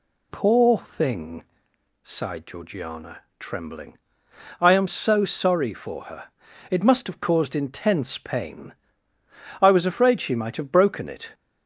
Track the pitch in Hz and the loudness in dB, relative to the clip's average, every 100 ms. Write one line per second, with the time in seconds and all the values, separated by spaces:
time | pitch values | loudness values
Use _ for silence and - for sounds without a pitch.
0 | _ _ _ - 202 240 240 220 - - | _ _ _ -2 2 6 4 2 -2 -2
1 | 131 101 80 82 _ _ _ _ _ _ | -2 -2 -8 -12 _ _ _ _ _ _
2 | - - 101 87 - 87 - 98 82 80 | -14 -8 -8 -8 -12 -16 -14 -10 -10 -10
3 | 80 - _ _ - 92 82 78 69 - | -14 -18 _ _ -10 -8 -8 -12 -14 -20
4 | _ _ _ - - - 175 190 190 - | _ _ _ -20 -20 2 4 4 2 -2
5 | - 208 196 - 185 180 123 92 - 76 | 0 2 0 0 0 0 -2 -6 -10 -12
6 | - 78 - _ _ - - 180 208 254 | -12 -16 -18 _ _ -20 -6 2 4 2
7 | - - - 165 139 151 139 - 220 175 | 0 -6 0 0 2 -2 -4 -2 0 0
8 | 123 - - 127 82 - - _ _ _ | -2 -8 -6 -6 -6 -12 -18 _ _ _
9 | _ _ _ - - - 196 190 175 - | _ _ _ -20 -20 4 6 6 2 2
10 | 247 240 - 120 113 - 139 175 202 - | 2 2 -2 -2 -2 -6 2 4 4 0
11 | 76 67 - - _ _ | -10 -12 -16 -20 _ _